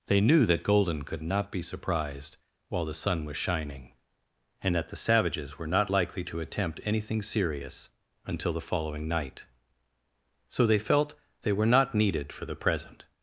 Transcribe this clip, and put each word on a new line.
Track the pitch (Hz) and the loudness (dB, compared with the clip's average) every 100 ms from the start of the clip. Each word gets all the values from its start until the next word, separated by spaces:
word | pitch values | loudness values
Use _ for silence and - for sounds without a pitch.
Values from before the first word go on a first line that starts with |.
| - | 4
They | 101 | 4
knew | 107 160 | 6 6
that | 98 85 | 6 2
Golden | - 104 90 80 | 4 4 4 -2
could | 71 80 | -4 -6
not | 80 98 101 | -2 -2 -2
be | 92 | -6
surprised | 80 - - 82 73 69 69 - _ _ _ | -6 -6 -2 0 -2 -6 -12 -16 _ _ _
while | 95 | -4
the | 78 | -2
sun | 76 101 87 | -2 -2 -2
was | 76 73 | -4 -4
shining, | - 85 73 67 64 _ _ _ _ _ _ _ | -2 -2 -2 -8 -14 _ _ _ _ _ _ _
and | 98 | 0
that | 87 78 | 0 -2
the | |
savages | - - 117 90 80 71 73 | -6 2 2 2 -2 -8 -8
were | 80 | 0
not | 92 98 | 0 2
likely | 98 90 - | 0 0 -4
to | 87 87 | -6 -6
attempt | 80 - 90 78 | -4 -2 -4 -4
anything | 107 110 107 110 | -2 -2 -2 -4
serious | 101 110 87 73 69 - - _ _ _ | -2 -2 -2 -2 -8 -12 -16 _ _ _
until | - 80 90 | -8 -2 -2
the | 80 | -4
following | - 87 78 76 78 | -2 -4 -2 -4 -2
night | 82 67 - - _ _ _ _ _ _ _ _ _ _ | -2 -4 -12 -20 _ _ _ _ _ _ _ _ _ _
So | - | 0
they | 113 107 | 4 4
felt | - 147 147 - _ _ | 4 2 2 -6 _ _
they | 104 | -2
were | 101 | 2
not | 110 123 135 | 4 4 4
needed | 107 107 80 71 | 2 2 0 -6
for | - | -10
the | 76 | -10
present. | 78 95 80 - - - _ | -2 0 0 -4 -18 -20 _